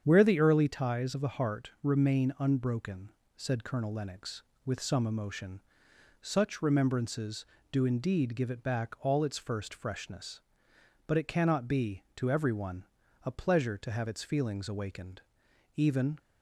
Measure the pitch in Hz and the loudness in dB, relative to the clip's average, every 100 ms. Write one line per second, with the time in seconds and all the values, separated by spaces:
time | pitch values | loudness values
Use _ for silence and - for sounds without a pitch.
0 | 143 175 214 165 156 156 147 - 127 120 | 8 8 8 6 6 6 4 0 -2 0
1 | 131 135 139 - 120 107 - _ 143 139 | -2 -2 -4 -2 -4 -4 -12 _ 2 4
2 | 139 135 131 - 139 135 123 117 104 92 | 4 4 2 0 0 2 0 -4 -6 -12
3 | 98 _ _ - - 123 - 127 107 107 | -14 _ _ -12 -4 -4 -2 -4 -4 -4
4 | 101 92 - - _ _ 131 127 - 139 | -6 -10 -14 -16 _ _ -6 -4 0 0
5 | 113 110 104 - 95 95 _ _ _ _ | 0 -2 -6 -8 -12 -14 _ _ _ _
6 | _ _ - 196 208 - 156 143 135 127 | _ _ -2 0 0 0 2 4 4 0
7 | 117 - 107 110 - _ _ 139 127 123 | -2 -6 -8 -10 -16 _ _ 0 2 2
8 | 160 185 127 113 123 120 131 120 117 - | 0 0 0 -2 -4 -4 -4 -2 -4 -4
9 | 139 139 151 - - 110 - - 113 95 | 0 0 0 -4 -6 -6 -6 -8 -8 -8
10 | - 87 - - _ _ _ _ _ _ | -12 -14 -14 -18 _ _ _ _ _ _
11 | - 156 147 175 165 151 123 139 113 95 | -2 -2 0 2 4 2 0 -2 -2 -6
12 | _ - 127 151 147 104 98 90 - _ | _ -4 0 2 2 0 -4 -8 -14 _
13 | _ _ - - - 175 120 101 - 110 | _ _ -10 -6 0 2 2 -6 -6 -6
14 | 113 104 - 151 120 98 98 104 98 95 | -6 -8 -4 -2 -2 -4 -6 -6 -8 -10
15 | 92 95 _ _ _ _ _ - 151 135 | -14 -16 _ _ _ _ _ 0 0 2
16 | 131 151 _ _ | -2 -4 _ _